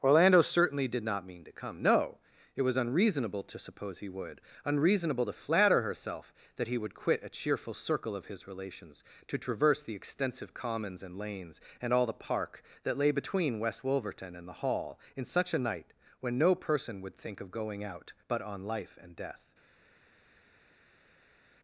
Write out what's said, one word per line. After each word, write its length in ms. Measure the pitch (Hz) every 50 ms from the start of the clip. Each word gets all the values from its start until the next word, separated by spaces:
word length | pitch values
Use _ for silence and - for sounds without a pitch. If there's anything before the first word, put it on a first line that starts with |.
| -
Orlando 380 | 135 143 160 180 190 185 175
certainly 460 | 147 - - 175 175 151 139 143 135
did 160 | 123 117 120 107
not 240 | 110 104 98 90
mean 160 | 95 90 87 82
to 80 | -
come, 300 | - - - 117 87 82
no! 360 | 113 180 233 165 92 71 71 - _ _ _ _ - _ _
it 100 | 139 131
was 120 | 127 117
unreasonable 680 | 127 120 120 127 165 214 220 151 143 120 101 87 101 -
to 160 | - - -
suppose 400 | - - 95 - - 101 90 -
he 100 | 104 98
would; 320 | 90 95 90 82 76 - _ - - - _
unreasonable 600 | 143 147 143 143 180 208 190 170 160 131 117 123
to 80 | 104 92
flatter 500 | - - - 156 180 208 202 185 131 110
herself 500 | 107 92 - - 107 87 80 - - _ _ - - _
that 120 | - 123
he 100 | 120 123
would 180 | 117 107 107 -
quit 280 | - - 170 151 - -
a 60 | 104
cheerful 440 | - - - 147 143 - - 117 107
circle 420 | - - - 156 - - 117 101
of 100 | 98 92
his 220 | - 104 92 -
relations, 560 | 98 95 92 95 95 - - 90 80 73 - - - - - -
to 100 | - -
traverse 460 | 127 - - 117 104 143 151 139 - -
the 100 | - 107
extensive 640 | 98 - - - - 139 127 120 - 113 - _
commons 480 | - - 120 113 110 107 98 92 85 95
and 160 | 90 90 95
lanes, 420 | 104 104 104 95 90 82 78 - - - - -
and 140 | - 117 123
all 140 | 127 123
the 60 | 113 110
park, 500 | - - - 131 104 90 - - - _ - - -
that 160 | _ 135 123
lay 140 | 135 143 147
between 480 | 139 139 - - - 190 175 143 117 107
West 240 | 110 113 104 - -
Wolverton 520 | 131 139 139 104 104 - - 95 92 87
and 120 | 87 87
the 140 | 90 90 -
Hall, 380 | - 131 117 95 80 73 71 _ - - _
in 80 | 135 123
such 300 | - - 180 180 - -
a 60 | 147
night, 340 | 127 117 98 85 - _ - _ _ - - _
when 200 | - 123 120 127
no 160 | 151 185 180
person 440 | 185 - - 156 139 - - 107 98
would 160 | 95 95 -
think 260 | - - - 101 -
of 100 | 101 92
going 320 | - 117 110 107 104 101 104
out 300 | 101 90 87 - - - _ _
but 140 | _ 120 113
on 220 | 101 104 101 95 95
life 340 | 104 113 110 90 - - -
and 160 | - 87 85
death. 340 | - 95 82 - - _ _ _ _ _ _ _ _ _ _ _ _ _ _ _ _ _ _ _ _ _ _ _ _ _ _ _ _ _ _ _ _ _ _ _ _ _ _ _ _ _ _ _ _